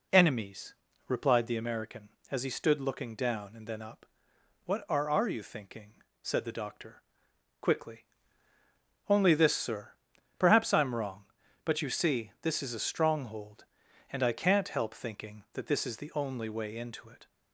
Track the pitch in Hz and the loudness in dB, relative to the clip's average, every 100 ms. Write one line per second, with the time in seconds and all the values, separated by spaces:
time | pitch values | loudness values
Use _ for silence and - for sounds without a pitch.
0 | _ 190 175 123 101 98 - _ _ _ | _ 6 6 2 -6 -10 -16 _ _ _
1 | _ 123 143 123 113 113 117 113 110 110 | _ 0 4 4 2 -4 -2 -6 -6 -12
2 | 104 _ - 135 131 - 160 139 135 - | -18 _ -8 -6 -4 -2 0 2 0 -4
3 | 123 113 123 113 101 113 110 110 110 - | -10 -2 -2 -2 -8 -14 -10 -10 -10 -16
4 | - _ _ _ _ _ - 202 - 147 | -20 _ _ _ _ _ -4 -4 0 -2
5 | 147 151 233 127 101 110 101 113 104 _ | 2 0 0 -4 -8 -14 -12 -16 -18 _
6 | _ _ - 127 117 113 104 - 110 - | _ _ -4 -2 -2 -6 -8 -10 -18 -18
7 | _ _ _ _ _ _ - 151 - 113 | _ _ _ _ _ _ 0 0 -2 -18
8 | _ _ _ _ _ _ _ _ _ _ | _ _ _ _ _ _ _ _ _ _
9 | - 202 190 151 156 - - 107 107 _ | 2 6 6 8 6 4 -2 -6 -8 _
10 | _ _ _ _ 175 220 - 180 135 120 | _ _ _ _ 6 6 6 2 2 0
11 | 101 95 - _ _ _ - 156 139 - | -4 -6 -20 _ _ _ -2 -2 -2 0
12 | 170 127 107 _ 165 160 131 113 - - | 0 0 -4 _ -4 -4 -6 -4 -6 2
13 | 160 156 123 107 104 107 - _ _ _ | 2 2 -4 -8 -10 -18 -20 _ _ _
14 | _ 135 123 117 180 202 190 139 113 - | _ 0 0 2 2 2 0 -4 -4 -6
15 | 117 107 107 107 - - 117 143 127 110 | -10 -8 -12 -14 -10 -10 -2 -2 -2 -8
16 | - 151 139 131 110 110 107 113 120 113 | -6 -4 -4 -4 -6 -6 -6 -6 -10 -12
17 | - 113 - _ _ | -18 -20 -20 _ _